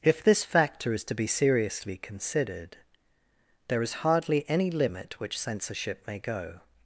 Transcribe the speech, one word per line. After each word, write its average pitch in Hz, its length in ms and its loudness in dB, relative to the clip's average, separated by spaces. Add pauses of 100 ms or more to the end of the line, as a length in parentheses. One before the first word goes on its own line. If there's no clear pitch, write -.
If 156 200 4
this 214 200 6
factor - 500 2
is 107 120 -4
to 117 100 -4
be 110 120 -2
seriously 110 680 0
considered, 98 800 -6 (880)
there 117 160 0
is - 180 -6
hardly 160 460 2
any 175 240 0
limit 120 480 -2
which - 200 -6
censorship - 680 -6
may 104 100 -8
go." 95 440 -8 (240)